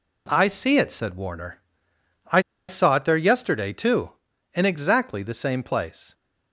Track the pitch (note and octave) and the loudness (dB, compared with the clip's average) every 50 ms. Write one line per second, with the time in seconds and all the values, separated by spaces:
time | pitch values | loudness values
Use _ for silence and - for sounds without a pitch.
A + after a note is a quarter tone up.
0 | _ _ _ _ _ - D3 D#3 F#3+ G3+ - - - C4 C#4+ C4+ - - - - | _ _ _ _ _ 0 2 2 2 2 2 0 0 2 2 2 2 0 -2 -6
1 | A#2 G2+ F2+ F#2 G2 F2+ E2+ E2 F2 F2+ - _ _ _ _ _ _ _ _ _ | -6 -6 -4 -6 -8 -8 -6 -8 -10 -12 -14 _ _ _ _ _ _ _ _ _
2 | _ _ _ _ _ - - F#3 F#3+ _ _ _ _ - - - F#3 D3+ C3+ C3+ | _ _ _ _ _ 2 2 2 2 _ _ _ _ -8 0 2 4 4 4 2
3 | C3 E3+ D#3+ D#3+ D#3 F#3+ B3 B3 - - D#3 G#2+ G2 G2 G2+ - - A#3 B3 D#3+ | 2 2 0 2 4 2 2 2 2 -2 -2 -2 -2 -6 -6 -2 0 0 0 0
4 | - - _ _ _ _ _ _ _ _ _ F3 F#3 G3+ F3+ D3 C#3+ E3 G#3+ B3+ | -2 -6 _ _ _ _ _ _ _ _ _ 0 0 0 0 0 0 2 2 2
5 | A#3+ - - G2+ G2 A2 A#2 - - C#3 C3 C3 B2 - C3+ A2+ F2 D#2+ - - | 0 -2 -8 -8 -6 -6 -6 -4 -2 -2 -2 -2 -4 -2 -4 -4 -4 -4 -10 -16
6 | - - - _ _ _ _ _ _ _ | -20 -20 -20 _ _ _ _ _ _ _